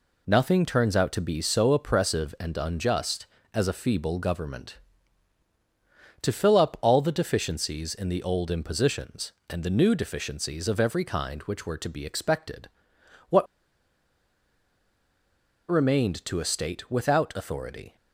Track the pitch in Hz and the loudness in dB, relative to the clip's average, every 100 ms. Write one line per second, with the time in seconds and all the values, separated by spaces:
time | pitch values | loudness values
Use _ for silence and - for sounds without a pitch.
0 | _ _ - 101 - 185 175 127 117 95 | _ _ 2 2 4 2 2 2 4 2
1 | 92 - 87 80 - - 117 147 - 104 | 2 0 -2 -2 0 2 4 2 2 2
2 | 95 80 76 - 82 78 78 85 120 92 | 2 -2 -4 -6 -6 -4 -4 -2 0 -2
3 | - - - _ _ - 92 - 131 95 | -4 -8 -10 _ _ -2 0 0 0 0
4 | 78 87 90 87 78 65 - - _ _ | 0 -2 -2 -2 -4 -8 -12 -20 _ _
5 | _ _ _ _ _ _ _ _ _ _ | _ _ _ _ _ _ _ _ _ _
6 | - _ - - 202 208 156 - 117 131 | -20 _ -4 2 6 6 4 2 4 4
7 | 151 143 - 107 - 80 - 76 80 - | 4 -2 0 0 -2 -4 -4 -6 -8 -4
8 | 95 90 90 90 85 85 - 78 139 - | -2 -2 0 -2 0 -4 -4 0 0 0
9 | 65 - - _ - 87 - 98 202 202 | -10 -12 -12 _ -10 -6 0 4 4 2
10 | - 73 - 71 - 78 90 95 113 175 | -2 -6 -8 -6 -8 -4 -2 2 0 0
11 | 185 82 65 73 - - - 78 85 76 | -2 -4 -4 -8 -8 -8 -6 -8 -8 -8
12 | 71 - - 156 - - - _ _ _ | -8 -6 0 -2 -2 -14 -16 _ _ _
13 | _ - _ 190 - _ _ _ _ _ | _ -20 _ 2 2 _ _ _ _ _
14 | _ _ _ _ _ _ _ _ _ _ | _ _ _ _ _ _ _ _ _ _
15 | _ _ _ _ _ _ - 170 135 139 | _ _ _ _ _ _ 0 2 4 4
16 | 113 82 - 90 78 - 78 87 - 123 | 2 -2 -4 -4 -2 -4 -4 -6 -4 -2
17 | 120 147 147 98 - 71 62 - 50 _ | 2 2 0 -8 -8 -8 -8 -12 -18 _
18 | _ | _